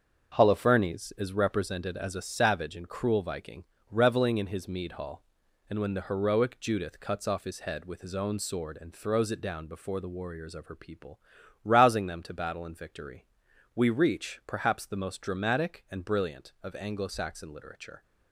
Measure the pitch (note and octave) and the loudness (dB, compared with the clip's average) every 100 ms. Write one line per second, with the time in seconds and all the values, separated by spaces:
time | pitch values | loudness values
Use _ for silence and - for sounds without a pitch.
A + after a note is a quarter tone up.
0 | _ _ _ - G#2+ G2 B2 A#2+ F#2 - | _ _ _ 8 8 8 6 6 4 -2
1 | - - G2 G2 G2 G#2 F#2 F#2 F#2 F2+ | -10 -6 -4 2 2 2 -2 -4 -4 -4
2 | F#2+ F#2 - - A2+ F#2+ D#2 E2 F2 - | -6 -6 -8 2 4 4 -2 -8 -12 -2
3 | B2 G#2+ E2+ C#2+ - A#1+ - _ _ G#2 | 2 2 0 -8 -10 -16 -18 _ _ 4
4 | B2 B2 B2 A2+ F#2+ G2 F#2 F#2 F2 - | 6 6 4 2 0 -4 -6 -6 -6 -8
5 | D2 D2 _ _ _ _ _ G#2 G#2 F#2+ | -10 -10 _ _ _ _ _ -2 -2 -2
6 | - G2 G#2 G#2+ B2 - - G#2 D#2 - | -2 0 2 4 2 -2 -2 -2 -2 -8
7 | - G2+ - F#2+ F#2 - - D#2 F2 F2 | -6 -4 -2 -4 -4 -8 -8 -8 -8 -12
8 | F#2 F#2+ G#2 G#2 - F#2+ D#2 D#2 E2+ - | -6 -4 -2 -2 -4 -4 -6 -10 -14 -8
9 | G#2 A2 G#2+ A2 G2+ D#2+ D#2 D#2+ - F#2+ | 0 2 2 -2 -4 -6 -8 -10 -4 -4
10 | F2+ F2+ F2+ E2 D#2+ E2+ - D#2+ - D#2+ | -4 -6 -8 -8 -10 -12 -14 -16 -14 -16
11 | C#2 D2 _ - - _ G#2 A#2 B2+ A2 | -16 -20 _ -20 -20 _ 4 8 8 6
12 | F#2 E2+ - F2+ E2+ E2 E2+ E2 E2 - | -2 -6 -8 -6 -4 -4 -10 -12 -14 -12
13 | C#2+ B1+ _ _ _ _ _ - A#2+ A#2 | -14 -16 _ _ _ _ _ 2 2 4
14 | E3 F#2 - - - G2+ A#2 G#2+ - G2+ | 2 2 -8 -14 -8 -2 0 0 -4 -4
15 | F#2+ - - F#2 G#2+ C3 E3+ - _ F#2+ | -4 -4 -4 -2 0 0 -2 -8 _ -10
16 | F2+ G#2 F2 C2 - _ F#2+ - G2+ G2+ | 0 0 0 -6 -20 _ -12 -8 -6 -4
17 | F#2+ - E2 - D#2+ D2 - - - - | -6 -4 -6 -8 -14 -14 -16 -16 -16 -18
18 | _ _ _ | _ _ _